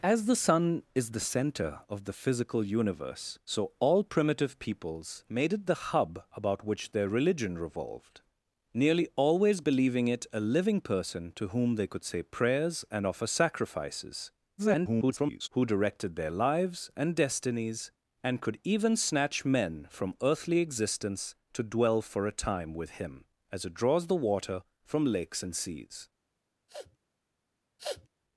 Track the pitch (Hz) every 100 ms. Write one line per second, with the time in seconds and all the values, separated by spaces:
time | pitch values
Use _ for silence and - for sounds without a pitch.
0 | 180 226 214 240 - 165 170 170 - -
1 | 117 110 - 127 143 - 82 71 - 101
2 | 98 - - 123 120 117 104 110 107 78
3 | 65 - - - - - 98 _ 131 185
4 | 202 - 151 147 143 - - 101 85 80
5 | 87 - _ 113 156 208 180 170 - 160
6 | 87 85 - - 104 98 104 104 - 107
7 | 101 113 160 170 104 85 85 82 62 55
8 | _ - _ _ _ _ _ 113 147 170
9 | 165 - 143 175 208 190 151 131 131 123
10 | 120 120 - 110 107 143 190 202 - 98
11 | 87 90 85 - 101 113 120 113 98 -
12 | - 87 - - 120 135 165 160 - 107
13 | 98 87 113 - 170 - 110 - 73 -
14 | - - - _ _ - 214 170 175 113
15 | 131 - 147 - - 127 120 101 104 -
16 | 101 82 80 87 127 160 185 175 - -
17 | 156 165 139 - 127 117 113 113 - _
18 | _ _ 127 123 - 104 180 208 220 226
19 | - 147 143 - 135 131 90 80 69 -
20 | 95 - 127 156 - 170 165 120 107 -
21 | 104 98 - - _ - 110 113 117 113
22 | - 101 104 - - 95 80 80 67 -
23 | 76 67 - _ _ 98 92 85 117 170
24 | 170 185 113 101 - 92 - _ _ 151
25 | 143 98 80 - 92 82 - 73 52 -
26 | - _ _ _ _ _ _ 605 - _
27 | _ _ _ _ _ _ _ _ 605 -
28 | _ _ _